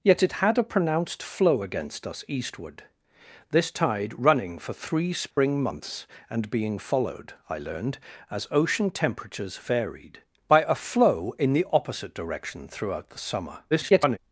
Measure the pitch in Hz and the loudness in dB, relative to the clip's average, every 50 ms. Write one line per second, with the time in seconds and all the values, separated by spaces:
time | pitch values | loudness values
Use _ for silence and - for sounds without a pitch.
0 | _ 202 185 - 294 - - - 190 208 220 254 220 - - 202 170 160 156 165 | _ 6 6 6 4 0 2 2 2 4 4 2 0 2 0 2 2 4 2 0
1 | 175 - - - - - - - 196 175 147 110 98 95 98 87 76 73 - - | 0 -2 -6 -12 -12 -14 -2 4 4 4 4 4 0 -4 -4 -6 -6 -6 -10 -10
2 | - 87 87 - - - 147 131 - - - - 85 76 73 - - _ _ _ | -10 -10 -10 -10 -8 -6 -6 -6 -6 -6 -10 -10 -12 -12 -14 -16 -20 _ _ _
3 | _ _ _ _ - - - - _ _ - 165 165 - _ - 170 131 107 101 | _ _ _ _ -20 -20 -20 -20 _ _ 2 2 2 2 _ 0 0 0 2 -2
4 | 104 - - - 120 151 156 127 98 87 85 - - - 110 - - - 165 160 | -4 -4 -4 4 4 4 4 4 0 -4 -8 -8 -8 -8 -8 -8 -6 -2 -2 0
5 | 170 180 170 - - - _ 143 135 139 143 143 135 101 73 - - - - - | 0 -2 -4 -6 -8 -2 _ 2 2 4 2 0 0 -2 -2 -4 -10 -10 -12 -12
6 | - _ - - - _ 117 117 107 107 - 113 107 107 104 92 - - - 131 | -14 _ -20 -20 -14 _ -4 -4 -4 -2 -2 -2 0 0 -4 -6 -4 -2 0 0
7 | 120 87 - - - - - _ _ - 80 78 73 78 78 80 101 131 135 - | 0 -2 -4 -10 -14 -18 -20 _ _ -8 -8 -6 -6 -8 -6 -4 -4 -4 -6 -6
8 | - - - - - _ 104 104 - - 147 147 160 160 - - 214 190 - - | -14 -20 -20 -20 -14 _ -8 -8 -6 0 2 2 2 2 0 0 -2 -2 0 0
9 | 170 135 107 - - - - - 104 95 - - - - 123 120 113 85 71 71 | 0 0 0 -4 -12 -12 -8 -8 -8 -8 -8 -12 -4 -2 0 0 0 -2 -6 -12
10 | - - - - _ _ _ _ _ _ 151 156 156 - 143 - - - - 240 | -16 -20 -20 -20 _ _ _ _ _ _ 4 4 6 2 -2 -4 -4 -4 2 4
11 | 247 190 113 82 87 107 - - 147 131 135 151 180 - - 147 - - 110 - | 6 6 4 2 -4 -6 -2 0 2 2 2 2 2 2 2 0 0 0 -8 -8
12 | - - _ - 85 82 78 78 - - - - 69 - - - 110 101 87 78 | -10 -10 _ -8 -6 -6 -6 -8 -8 -12 -12 -12 -14 -14 -8 -6 -4 -4 -4 -6
13 | - _ - - - - - 101 87 - - - _ _ 156 156 - - 196 180 | -8 _ -16 -12 -8 -6 -6 -6 -6 -8 -12 -16 _ _ -2 -2 4 4 4 4
14 | - 143 117 - _ _ | 4 2 0 -2 _ _